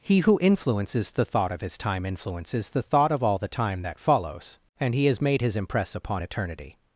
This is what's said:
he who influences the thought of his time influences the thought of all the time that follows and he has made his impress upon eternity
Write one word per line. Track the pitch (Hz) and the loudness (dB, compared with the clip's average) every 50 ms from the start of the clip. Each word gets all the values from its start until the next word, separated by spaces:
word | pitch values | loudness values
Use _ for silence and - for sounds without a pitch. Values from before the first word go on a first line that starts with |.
he | _ - 196 190 | _ 4 4 6
who | 165 220 208 - | 6 6 4 6
influences | - 190 202 - - 139 110 104 101 - - 120 104 - | 6 4 4 4 2 0 0 0 -2 -2 -2 -2 -2 0
the | - - 117 | 0 0 -2
thought | - - 113 95 90 | 2 2 0 0 0
of | 92 87 | -2 -6
his | - 92 - | -6 -6 -6
time | - - 113 95 92 92 | -4 -4 -4 -2 -2 -4
influences | 95 95 - - 101 90 87 87 - - 117 104 - | -4 -6 -6 -6 -8 -8 -6 -6 -4 -2 -2 -4 -2
the | - 139 | -4 -4
thought | - - - 143 143 156 | -2 2 4 4 4 4
of | 156 135 123 | 2 0 2
all | 107 101 | 0 2
the | 95 104 | 0 -2
time | - - - 117 104 95 92 | -4 -4 -2 -2 -2 -2 -4
that | 90 87 76 - | -6 -8 -10 -4
follows | - - 147 117 87 76 71 - - - - _ _ _ _ _ | 2 2 2 2 2 -4 -10 -10 -12 -12 -14 _ _ _ _ _
and | 143 123 117 | -2 -2 0
he | 135 143 | 2 2
has | 143 127 - | 2 2 2
made | 143 143 143 135 | 2 2 2 2
his | 120 120 98 | 0 0 0
impress | 107 98 - - 113 95 - | -2 -4 -2 -2 -2 -2 -2
upon | - 104 - - 104 92 | -6 -8 -4 -4 -4 -4
eternity | 85 - - - 98 87 80 67 71 69 - _ _ _ _ | -4 -6 -4 -6 -6 -6 -6 -10 -14 -16 -18 _ _ _ _